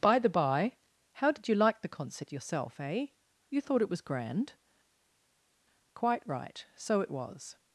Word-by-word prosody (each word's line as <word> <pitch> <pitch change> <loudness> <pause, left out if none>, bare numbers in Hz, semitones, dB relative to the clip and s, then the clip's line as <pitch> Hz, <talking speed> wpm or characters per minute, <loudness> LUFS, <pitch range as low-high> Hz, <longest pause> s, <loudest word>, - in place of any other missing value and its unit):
By 210 +4 +9
the 240 -2 +5
by, 175 - +3 0.4
how 280 - +4
did 300 - -1
you 225 - +5
like 220 +1 +5
the - - -3
concert 145 -3 -9
yourself, 140 -3 -5
eh? 220 - -2 0.4
You 285 +1 +1
thought 270 -5 +3
it 210 - -1
was 175 -2 -3
grand? 140 - -3 1.4
Quite 240 0 +2
right; - - -6
so 210 -2 +2
it - - -3
was. 130 -2 -8
210 Hz, 165 wpm, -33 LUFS, 145-240 Hz, 1.4 s, By